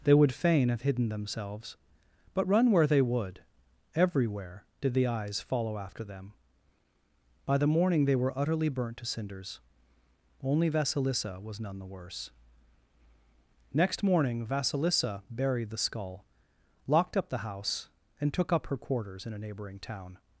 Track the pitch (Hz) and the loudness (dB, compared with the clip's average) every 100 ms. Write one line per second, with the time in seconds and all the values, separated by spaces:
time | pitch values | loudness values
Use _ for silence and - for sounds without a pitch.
0 | 147 147 143 - 175 160 123 120 139 123 | 8 8 6 4 2 4 2 2 0 0
1 | 113 107 104 - 101 104 - - _ _ | 0 -2 -6 -6 -6 -8 -12 -16 _ _
2 | _ _ _ - 180 208 247 190 147 143 | _ _ _ -2 2 4 6 6 6 6
3 | 127 123 95 90 _ _ _ _ _ 160 | 4 0 -2 -8 _ _ _ _ _ 2
4 | 180 147 117 101 90 92 _ _ 139 127 | 2 4 2 -2 -8 -14 _ _ 0 2
5 | 127 117 104 101 - 123 113 107 98 - | 2 0 -4 -8 -4 -2 -2 -4 -8 -8
6 | 101 95 95 - _ _ _ _ _ _ | -10 -10 -14 -18 _ _ _ _ _ _
7 | _ _ _ _ - 139 147 160 180 165 | _ _ _ _ 0 2 4 4 4 4
8 | 139 131 127 131 143 160 156 127 117 113 | 4 4 2 0 -2 0 0 -2 -6 -6
9 | 117 - 104 95 95 - _ _ _ _ | -8 -6 -8 -10 -12 -14 _ _ _ _
10 | _ _ _ _ 135 147 165 151 143 143 | _ _ _ _ 0 2 2 2 0 0
11 | 135 127 104 92 107 104 110 98 92 95 | 0 -2 -6 -8 -10 -8 -8 -8 -10 -12
12 | 87 - - - - _ _ _ _ _ | -12 -12 -12 -16 -20 _ _ _ _ _
13 | _ _ _ _ _ _ _ 143 185 - | _ _ _ _ _ _ _ 0 2 2
14 | 196 180 135 117 113 139 131 139 165 - | 2 4 4 0 -2 -2 -2 0 0 0
15 | 113 101 - 113 135 123 110 107 - 117 | -2 -6 -8 -2 0 0 -4 -4 -4 -4
16 | 95 95 _ _ _ _ _ _ - 151 | -8 -10 _ _ _ _ _ _ 2 2
17 | 180 208 - 123 107 98 104 - - _ | 2 -2 -2 -6 -6 -6 -6 -6 -10 _
18 | _ _ 147 - 175 165 - 135 - 127 | _ _ -2 0 0 -2 -2 -8 -2 -4
19 | 101 95 113 104 107 101 101 95 - 104 | -4 -10 -8 -8 -8 -8 -10 -10 -10 -10
20 | 90 92 _ _ | -10 -16 _ _